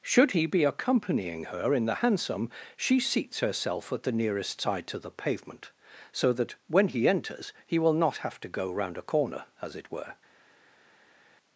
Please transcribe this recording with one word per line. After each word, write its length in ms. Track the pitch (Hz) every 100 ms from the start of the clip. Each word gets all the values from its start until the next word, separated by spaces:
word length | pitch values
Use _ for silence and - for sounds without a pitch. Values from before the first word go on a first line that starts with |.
Should 280 | - - 269
he 160 | 170 156
be 160 | 180
accompanying 800 | 143 - - 262 - 135 87 82
her 300 | 78 87 110
in 100 | 139
the 160 | 113 101
hansom, 480 | 240 208 - 87 113 - -
she 240 | - - -
seats 400 | - - - -
herself 540 | 113 95 - 90 -
at 80 | 120
the 100 | -
nearest 480 | 113 110 101 95 -
side 280 | 120 95 85
to 120 | 98
the 120 | -
pavement, 600 | - 151 110 - - - _ - - -
so 220 | - 135
that 220 | 120 113 - -
when 200 | 165 196
he 200 | 120 131
enters 460 | 190 - - - - -
he 100 | 165
will 160 | 160
not 240 | 156 160 -
have 220 | 127 -
to 100 | 98
go 220 | - 95
round 260 | 92 95 82
a 60 |
corner, 420 | - 156 120 67 - _
as 140 | 85
it 160 | 82 -
were. 240 | 80 - - _ _ _ _ _ _ _ _ _ _ _ _ _